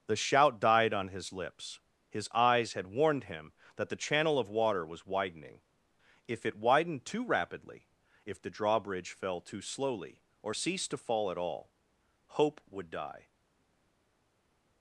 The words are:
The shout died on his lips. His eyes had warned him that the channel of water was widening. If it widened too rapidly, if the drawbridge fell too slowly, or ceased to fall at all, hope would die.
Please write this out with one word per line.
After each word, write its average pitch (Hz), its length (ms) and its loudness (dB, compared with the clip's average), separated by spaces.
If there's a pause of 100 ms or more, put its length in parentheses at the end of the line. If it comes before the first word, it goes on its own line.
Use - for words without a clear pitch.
The 110 80 2
shout 139 440 4
died 113 340 6
on 98 160 -2
his 92 220 -10
lips. - 480 -10 (300)
His 107 240 -6
eyes 120 400 4
had 92 140 -6
warned 131 380 2
him 78 280 -12 (240)
that - 120 -4
the 104 60 -4
channel 151 420 2
of 110 120 0
water 107 360 2
was 82 200 -14
widening. 85 560 -4 (640)
If 113 180 -6
it 110 100 -2
widened 135 500 2
too 240 200 -6
rapidly, 90 640 -4 (380)
if 98 160 -10
the 101 80 -8
drawbridge 101 600 0
fell 92 300 -6
too 101 200 -12
slowly, 113 600 -6 (200)
or 107 140 -4
ceased - 380 -4
to 147 60 -4
fall 107 320 0
at 85 80 -4
all, 82 340 -6 (560)
hope 151 400 2
would 92 220 -10
die. 78 380 -8 (1500)